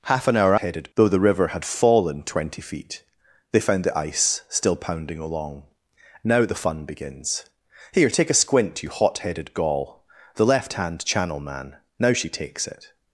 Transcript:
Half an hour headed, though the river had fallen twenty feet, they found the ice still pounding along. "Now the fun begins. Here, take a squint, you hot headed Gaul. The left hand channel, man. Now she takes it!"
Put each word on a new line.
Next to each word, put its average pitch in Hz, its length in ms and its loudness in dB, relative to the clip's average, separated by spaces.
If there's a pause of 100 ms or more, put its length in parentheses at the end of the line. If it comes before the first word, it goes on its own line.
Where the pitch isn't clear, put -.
Half 131 220 2
an 123 80 4
hour 98 220 6
headed, 82 380 -4
though 107 140 6
the 92 120 4
river 95 280 4
had 87 160 -6
fallen 92 580 2
twenty - 400 -6
feet, - 420 -12 (480)
they 110 80 6
found 95 240 0
the - 120 -2
ice - 520 -2
still - 280 0
pounding 82 420 -8
along. 78 460 -8 (600)
"Now 117 220 4
the 92 80 -4
fun 78 320 -4
begins. 69 580 -10 (480)
Here, 156 160 4
take 156 220 0
a 151 40 2
squint, 110 480 2
you 76 60 -10
hot - 300 0
headed 85 340 -8
Gaul. 76 520 -4 (320)
The 107 100 4
left 131 280 2
hand 85 300 -6
channel, 85 360 -2
man. 67 380 -10 (200)
Now 120 140 2
she 113 160 -4
takes - 400 -8
it!" - 240 -18 (220)